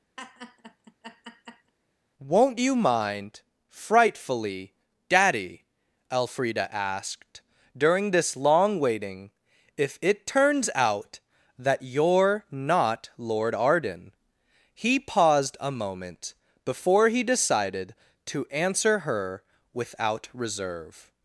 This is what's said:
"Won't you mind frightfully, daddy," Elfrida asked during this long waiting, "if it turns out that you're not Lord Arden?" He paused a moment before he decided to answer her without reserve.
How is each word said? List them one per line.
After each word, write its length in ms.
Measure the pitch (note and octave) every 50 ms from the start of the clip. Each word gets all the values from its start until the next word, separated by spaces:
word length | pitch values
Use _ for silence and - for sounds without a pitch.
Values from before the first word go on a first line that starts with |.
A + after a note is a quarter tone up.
| _ _ _ - B3+ - _ _ B3 A#3+ _ _ _ A3 _ _ _ A3 _ _ _ A3+ - _ _ A#3 - _ _ A#3+ - _ _ _ _ _ _ _ _ _ _ _ _ _
"Won't 400 | C3+ C3+ D#3+ G#3 B3+ C#4 A#3+ A3
you 160 | B3 C4+ C4+
mind 680 | A#3+ G#3 C3+ A#2+ A2+ G#2+ G2+ G2+ G2+ G2+ G#2 - - _ _ _ _ _ _
frightfully, 1040 | _ - - - G#3 A#3 A#3 G3+ - - - - B2+ A#2 A2 G#2 F#2+ F#2 F#2+ - _ _ _ _ _ _ _ _
daddy," 560 | F3 F#3 G3+ F#3+ C#3+ A2 F#2 F2 F2+ - _ _ _ _ _ _ _ _ _ _
Elfrida 640 | C3 B2+ B2 A#2 - - C3 A#2 G#2+ G#2+ G2 G2 G#2+
asked 680 | G#2 G2 G2 F#2+ G2 - - - _ - _ _ - _ _ _ _ _ _ _
during 340 | B2+ D3 D#3 F3 F#3+ G3+ G#3
this 280 | F3+ F3 D#3 - - C3
long 420 | C3+ D3 D3+ E3+ F#3+ G#3+ G#3 F3
waiting, 520 | C#3+ B2 A2+ G#2 G2+ G2 F#2+ F#2 G2 G2+ _ _ _ _ _ _ _ _ _
"if 220 | - C#3 C3+ - -
it 260 | - F3+ G#3 - _
turns 440 | - - C4+ C#4 C#4+ D4 C#4+ A3+ F3+ -
out 460 | C3+ B2+ A2 G#2 G2+ - _ - - _ _ _ _ _ _ _ -
that 240 | B2 C3+ C3+ -
you're 640 | C3+ C3 B2 C#3+ D3+ F3 F3+ F#3 F#3+ G3 G3+ G#3+ _ _
not 600 | C#3 C3+ C3+ C#3+ F3 F3+ C3+ A2 A2+ - - - _ -
Lord 360 | A#2 A2+ A2 A2 A2 A2+ A2+
Arden?" 600 | G2+ A#2 C3+ D#3+ F3 C#3 G2+ F2 F2 F2+ F#2+ _ _ _ _ _ _ _ _ _ _ _ _ _
He 240 | - - A#3 C4 C#4
paused 600 | - - - G3+ F3 D#3+ D3 C#3+ C#3 C3 - -
a 100 | - C#3
moment 600 | C#3 A#2+ G#2+ G2 F#2+ F#2 F#2 F2+ E2+ _ - - - _ _ _ _ _ _
before 460 | - B2+ - - F3+ F#3 G3+ A3 A3+
he 120 | A3 B3
decided 720 | A#3 A3+ B3+ A#3+ - - C3+ G#2+ G2+ G2 F#2+ F#2+ F#2+ F#2+ - _ _ _ _ _ _
to 200 | - - D3 B2
answer 540 | _ C#3 D3 E3+ F#3+ G3 - - A3 G#3+ G3+
her 440 | D3 D3+ A#2+ G#2 F#2+ F#2 F#2 G2 _ _ _ _ _ _ _
without 560 | A#2+ A#2+ - - - A2+ A2 A2 A2+ - -
reserve. 800 | - B2 A#2+ A2 G2+ G2+ G2 F#2 F2 E2+ D#2+ E2 - - - _ _ _